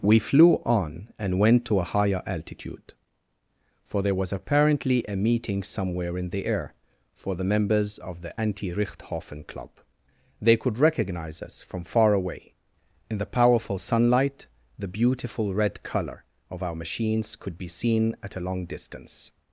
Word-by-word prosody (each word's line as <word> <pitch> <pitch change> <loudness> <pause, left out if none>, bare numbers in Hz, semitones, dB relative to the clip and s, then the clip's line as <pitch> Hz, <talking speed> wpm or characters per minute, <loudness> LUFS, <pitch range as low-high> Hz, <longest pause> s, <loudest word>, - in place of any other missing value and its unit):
We 105 +3 +7
flew 150 - +6
on 100 -4 -1
and 95 -3 -1
went 115 +4 +5
to 105 -4 +2
a - - 0
higher 100 +1 0
altitude, 85 -5 -8 0.9
for 100 - -2
there 100 0 +1
was 95 0 -2
apparently 145 +2 +2
a 100 - -5
meeting 110 0 0
somewhere 90 -3 -2
in 90 0 -4
the 100 +1 -4
air - - -2 0.4
for 95 - -5
the 95 - -5
members 105 +1 +1
of 85 -2 -10
the 85 +6 -8
Anti 100 -4 -3
Richthofen 75 -7 -6
Club. - - -11 0.7
They 115 +1 +7
could 115 0 -2
recognize 90 - 0
us - - -8
from 90 -1 -8
far 110 +4 +4
away. 95 -3 -3 0.6
In 110 - -2
the 100 - -3
powerful 120 -4 +3
sunlight, 125 +7 +2 0.3
the 100 - -5
beautiful 115 0 -1
red 105 +1 -1
color - - -4 0.3
of 90 0 -9
our 85 -2 -4
machines 110 +6 -1
could 90 -4 -10
be 90 - -8
seen 110 +5 +2
at 100 - -10
a - - -4
long 90 0 -4
distance. - - -6
100 Hz, 160 wpm, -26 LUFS, 90-115 Hz, 0.9 s, We